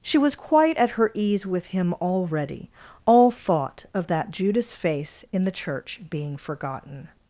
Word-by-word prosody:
She 315 Hz, -, +3 dB
was 290 Hz, -1 st, +3 dB
quite 315 Hz, +1 st, +4 dB
at 240 Hz, 0 st, +3 dB
her 225 Hz, -2 st, +2 dB
ease 205 Hz, -1 st, 0 dB
with 180 Hz, -2 st, -4 dB
him 180 Hz, -2 st, -1 dB
already 175 Hz, -5 st, -3 dB, 0.4 s
all 240 Hz, +2 st, +9 dB
thought 155 Hz, -, -2 dB
of 185 Hz, -3 st, -3 dB
that 165 Hz, +1 st, -1 dB
Judas 205 Hz, +7 st, -1 dB
face 155 Hz, +4 st, -4 dB
in 190 Hz, -1 st, 0 dB
the 190 Hz, 0 st, -3 dB
church 150 Hz, -, -7 dB
being 150 Hz, -3 st, -6 dB
forgotten. 140 Hz, -2 st, -9 dB
185 Hz, 165 wpm, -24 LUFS, 155-225 Hz, 0.4 s, all